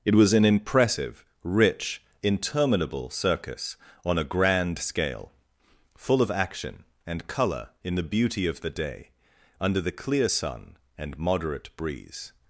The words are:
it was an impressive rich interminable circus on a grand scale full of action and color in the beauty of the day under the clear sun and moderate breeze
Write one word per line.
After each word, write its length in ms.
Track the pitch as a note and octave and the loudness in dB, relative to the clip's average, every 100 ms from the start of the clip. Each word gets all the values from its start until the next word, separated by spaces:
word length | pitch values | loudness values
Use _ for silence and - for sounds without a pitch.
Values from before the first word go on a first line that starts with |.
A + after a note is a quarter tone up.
it 120 | G#2 | 6
was 180 | G#2 G2+ | 6 8
an 120 | A2 | 8
impressive 800 | G#2+ G#2 - C3 A#2 - B1+ A#1 _ _ | 6 4 2 2 2 0 -6 -10 _ _
rich 580 | F2+ G2+ G#2 - - - _ _ | -2 4 4 4 -8 -10 _ _
interminable 880 | G2+ G2 - D3 C#3+ G2+ D2+ C2+ B1+ | 0 0 -2 0 2 2 0 -6 -8
circus 640 | - F#2 E2 - B1 - - - _ | -2 0 0 -4 -12 -12 -14 -20 _
on 140 | F2 E2+ | -2 -2
a 60 | |
grand 560 | C#2+ F2+ F#2+ F#2 F2+ E2 | -2 2 2 2 0 -4
scale 540 | - - D2+ A1+ G1+ _ _ _ _ _ _ | -6 -4 -4 -4 -14 _ _ _ _ _ _
full 280 | _ - C3+ | _ 0 2
of 80 | A2 | 2
action 540 | G2 F#2 - C2+ - - _ - | 0 -4 -4 -12 -12 -20 _ -8
and 220 | E2 - | -8 -6
color 400 | - A#2 C2 G#1 _ | -2 -2 -2 -8 _
in 120 | F#2 F2+ | -4 -4
the 140 | D#2+ | -2
beauty 360 | G#2 A#2 G#2+ F2 | 0 0 0 -2
of 160 | D2+ | -4
the 80 | E2 | -8
day 400 | D2 D2+ G1+ - _ _ _ _ _ | -6 -8 -8 -18 _ _ _ _ _
under 220 | F#2+ F#2+ | 0 0
the 100 | F2 | -2
clear 380 | - - C#3 A#2 | -6 -2 0 2
sun 500 | - D2+ A#1 G1+ - _ - | 0 -4 -8 -16 -20 _ -10
and 180 | D2+ C#2 | -10 -4
moderate 580 | E2+ F#2 D#2+ C#2 - - | 0 0 -2 -6 -10 -8
breeze 560 | D#2+ C2 G1+ - - _ | -6 -6 -14 -16 -18 _